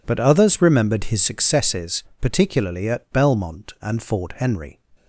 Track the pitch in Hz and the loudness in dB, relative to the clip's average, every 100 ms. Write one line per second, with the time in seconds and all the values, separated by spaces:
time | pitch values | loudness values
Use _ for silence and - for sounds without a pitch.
0 | - 120 127 151 214 - 175 135 107 107 | -4 0 4 6 4 4 4 4 2 0
1 | - 107 - 107 - - - 92 85 - | -2 -2 -4 -4 -2 0 0 -6 -8 -10
2 | - _ 123 - 196 131 98 87 107 120 | -10 _ -2 2 2 0 -2 -4 -4 -6
3 | _ - 147 117 85 80 - - 104 113 | _ 2 2 2 -2 -10 -20 -12 -6 -6
4 | - 104 90 - 127 98 73 - _ _ | -4 -4 -4 -4 -4 -4 -8 -18 _ _